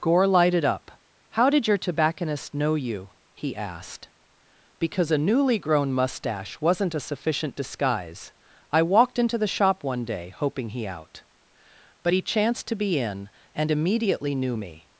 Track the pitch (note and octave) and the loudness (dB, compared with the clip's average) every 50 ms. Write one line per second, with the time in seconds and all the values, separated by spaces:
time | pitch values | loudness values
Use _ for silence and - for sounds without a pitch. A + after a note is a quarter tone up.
0 | - E3 E3+ F3+ F#3+ G3 F#3+ F3+ F3 F3+ F3 E3+ D3 C3 G2+ - _ - - _ | 2 2 4 4 4 4 6 6 4 6 4 4 2 2 0 0 _ -18 -20 _
1 | _ _ _ _ _ _ - A3 A#3+ C#4 C#4 D4+ A3+ A3 G#3 G3 - F#3+ D#3 D#3 | _ _ _ _ _ _ 0 2 4 4 4 4 4 2 0 0 0 -2 0 2
2 | D#3 D#3+ E3+ - F3+ D#3 D3+ C#3 - - - D3 D3 D3+ D#3 D#3 C3 A#2+ A2 F#2+ | 2 0 0 -2 -4 -4 -4 -4 -6 -8 -2 0 0 2 2 0 0 -2 -4 -4
3 | F#2+ G2 _ _ _ _ _ - - C#3 - G#2 G#2 F#2+ F2 E2 F2+ - - - | -6 -10 _ _ _ _ _ -6 -6 -6 -4 -4 -6 -6 -8 -10 -12 -14 -16 -18
4 | - _ _ _ _ _ _ _ _ _ _ _ _ _ _ _ E3 D#3+ - F#3 | -20 _ _ _ _ _ _ _ _ _ _ _ _ _ _ _ -4 -2 0 -2
5 | E3+ C#3+ D#3+ C#3+ D3 F3+ A3+ C4+ C#4+ C4 A#3+ G3 - D3+ D#3 D3 C#3+ C#3 C3 B2+ | 0 2 2 2 2 2 2 2 4 2 0 0 2 2 2 2 2 2 2 0
6 | B2+ B2+ - - - B2+ G#2+ G2 G2+ - - - D3+ E3 F3+ - G3+ F3 - D3+ | 0 0 -2 -6 -6 -4 -4 -4 -6 -10 -8 0 2 2 2 2 0 -2 -2 -4
7 | - - C#3+ - - D#3+ D3 - - C#3+ - - C3 - - - C#3+ C3 A#2+ G2+ | -6 -6 -8 -4 -2 -4 -2 -2 -6 -6 -6 -8 -8 -8 -4 -2 0 0 0 -2
8 | F2+ E2 E2+ - - - _ _ _ _ - _ _ _ - D#3+ E3 E3+ F#3+ G#3+ | -4 -10 -14 -16 -18 -20 _ _ _ _ -20 _ _ _ 2 2 2 4 6 4
9 | B3+ - _ - A#3+ A#3 - G#3+ G#3+ G3 - - G3+ F#3+ F#3+ _ - C3+ B2+ B2 | 4 4 _ -2 0 0 0 -2 -2 -2 0 2 2 2 2 _ -2 -4 -4 -2
10 | A#2+ A2 G#2+ F2+ F2 F#2 F#2 - D3 C#3+ - - A#2+ A2 G#2 B2+ A2 G2 F2+ E2 | -4 -4 -4 -6 -6 -10 -6 -4 -4 -2 -2 -4 -8 -6 -6 -6 -6 -6 -6 -8
11 | D#2+ _ - - _ _ _ _ _ _ _ _ _ _ _ - - _ _ _ | -12 _ -20 -20 _ _ _ _ _ _ _ _ _ _ _ -20 -20 _ _ _
12 | _ F3 F3+ F#3 F3+ - - A3 G#3 A3+ A#3+ - - - A3+ F#3+ G#3+ G3+ F3 C#3 | _ 0 0 0 -2 -2 0 0 2 0 0 -4 -4 -6 -4 -2 0 0 0 0
13 | B2 G#2+ G2 G2 G2 G#2 _ _ _ _ _ - D#3 D#3 D#3 D3+ D#3 F3 A3 A3+ | 0 -2 -4 -6 -10 -12 _ _ _ _ _ -4 0 0 2 2 2 2 0 0
14 | A#3 G3+ D#3+ - - D3 C#3+ C3+ B2+ B2+ A#2+ A2+ G#2 F2 D#2 D#2 _ _ _ | 2 0 0 0 -2 -4 -2 -2 -2 -2 -2 -4 -6 -8 -12 -16 _ _ _